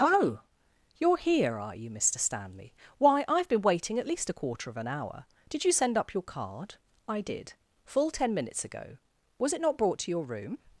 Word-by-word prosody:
"Oh! 380 Hz, +6 st, +5 dB, 0.6 s
You're 350 Hz, +2 st, +5 dB
here, 325 Hz, -, +2 dB
are 105 Hz, 0 st, -8 dB
you, 115 Hz, +1 st, -11 dB
Mister 110 Hz, +4 st, +4 dB
Stanley! 95 Hz, -5 st, -3 dB, 0.2 s
Why, 285 Hz, +1 st, +7 dB
I've 345 Hz, +4 st, +2 dB
been 230 Hz, -4 st, +3 dB
waiting 200 Hz, +3 st, +2 dB
at 250 Hz, -, -4 dB
least 340 Hz, +3 st, -2 dB
a -, -, -14 dB
quarter -, -, -6 dB
of -, -, -11 dB
an -, -, -6 dB
hour. -, -, -7 dB, 0.2 s
Did 310 Hz, -1 st, -4 dB
you 360 Hz, -, +5 dB
send 255 Hz, -8 st, +4 dB
up 220 Hz, -, 0 dB
your 195 Hz, -3 st, -3 dB
card?" -, -, -10 dB, 0.3 s
"I 215 Hz, -2 st, -2 dB
did; 220 Hz, +3 st, -9 dB, 0.3 s
full 285 Hz, +4 st, +1 dB
ten 255 Hz, -7 st, 0 dB
minutes -, -, -3 dB
ago. -, -, -13 dB, 0.4 s
Was 265 Hz, +7 st, +1 dB
it 345 Hz, -, -4 dB
not 310 Hz, -4 st, +2 dB
brought 205 Hz, -6 st, +2 dB
to 180 Hz, -, -3 dB
your 170 Hz, -2 st, -2 dB
room?" 110 Hz, -5 st, -8 dB
235 Hz, 205 wpm, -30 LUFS, -, 0.6 s, Why